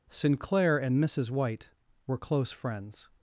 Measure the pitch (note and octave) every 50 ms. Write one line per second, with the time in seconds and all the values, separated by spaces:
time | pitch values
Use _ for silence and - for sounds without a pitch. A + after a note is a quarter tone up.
0 | _ - - - - D3 C#3+ C3+ - - G3 G3 F#3 E3+ D3+ C#3 C3 B2+ B2+ C#3
1 | D#3 D3+ - D3 B2+ A2+ B2+ C#3 C3+ A#2 A2 - - - _ _ _ _ _ _
2 | _ - C3 B2+ - - D#3 C#3+ B2+ - - - - B2+ A2 G2+ G2 G#2+ G#2+ -
3 | - - _ _